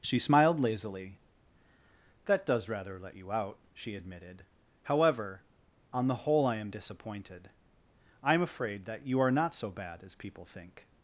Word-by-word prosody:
She 125 - +1
smiled 150 +4 +6
lazily. 100 -5 -3 1.1
"That 195 -1 +2
does 115 - 0
rather 100 -3 -7
let 95 0 -15
you 95 +1 -14
out," 105 -2 -3
she 110 -4 -9
admitted. 90 0 -15 0.4
"However, 140 - +2 0.5
on 125 0 +1
the 130 - +2
whole 150 +3 +3
I 120 -3 +1
am 105 -1 -7
disappointed. 100 -2 -12 0.7
I - - +5
am 165 - +4
afraid 100 - -4
that 110 +6 -10
you 130 0 0
are 130 -1 +5
not 165 +5 +2
so 110 -9 -5
bad 90 -2 -11
as 95 - -15
people - - -15
think." 90 0 -19
110 Hz, 165 wpm, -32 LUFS, 95-130 Hz, 1.1 s, smiled